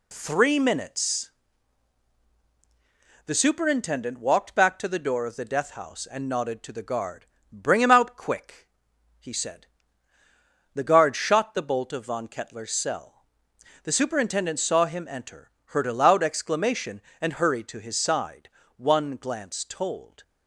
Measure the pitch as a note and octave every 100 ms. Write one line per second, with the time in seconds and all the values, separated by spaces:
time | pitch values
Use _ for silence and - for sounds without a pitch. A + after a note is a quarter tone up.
0 | _ - - D#3 C4+ D4 C4 D#3 F#2 -
1 | - - - _ _ _ _ _ _ _
2 | _ _ _ _ _ _ _ _ _ _
3 | _ _ - - C#4+ D#4 D#4+ C#4 F#3+ C#3
4 | A#2+ B2 A#2 E3+ - - F#3 - G3 F3+
5 | C#3+ B2 A#2+ A2 A#2 C3+ D3 - F2 -
6 | - C3 C3+ B2+ A#2 A2+ - A2+ - B2
7 | F#2+ E2+ _ _ _ G#2 B2 G#3 B3 B3
8 | A#3 - - A2+ - - _ _ _ _
9 | _ _ - A2+ A2+ F2 _ _ _ _
10 | _ _ _ _ _ _ _ C#3 C3+ D#3+
11 | D3+ - - G#3+ G#3+ F#3+ D3 C3 B2+ C#3
12 | A2+ A#2 A2+ - - A2+ A2 - D3 F#2+
13 | - _ _ _ _ _ - - - D3
14 | D4+ D#4+ A#3 G3 F3 D#3+ - E3 E3+ F3
15 | E3+ C3+ - - - _ _ D3 B2+ A#2
16 | D3 F#3+ D#3 - - D#3 G#3+ B3+ - G2+
17 | _ _ E3 - E3 B2 A2 A2+ A2 G#2+
18 | - D#3 F2 D2 - _ _ _ B2+ D#3
19 | D3 B2+ B2+ A2+ F#2+ - - - F#3 G2+
20 | A#1 - _ _